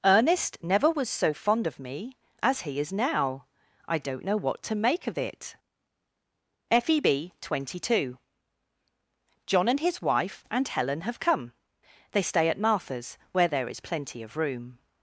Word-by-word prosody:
Ernest 230 - +5
never 200 - +4
was 285 -7 0
so 155 - +2
fond 210 +7 +1
of 145 - -5
me 145 - -9 0.2
as 265 +2 +3
he 145 -3 -5
is 150 +5 -2
now. 165 - 0 0.4
I 165 - +1
don't 135 -2 -6
know 205 +3 +1
what - - -2
to 220 - -3
make 245 - +1
of - - -5
it. - - -6 1.1
F 235 +6 +4
E 315 -2 +5
B 165 - +2
twenty 140 +6 -4
two. 140 - +1 1.3
John 185 +2 +4
and 265 +3 +3
his 350 +2 0
wife - - 0
and 260 +2 +1
Helen 140 +5 -1
have 240 +6 -5
come. 125 - +1 0.6
They 205 - +3
stay 165 -2 +3
at 190 - -2
Martha's, 180 - 0 0.2
where 180 -1 +5
there 135 -6 -1
is - - -9
plenty 145 -8 -6
of 110 +6 -16
room. 125 -6 -3
180 Hz, 170 wpm, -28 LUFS, -, 1.3 s, Ernest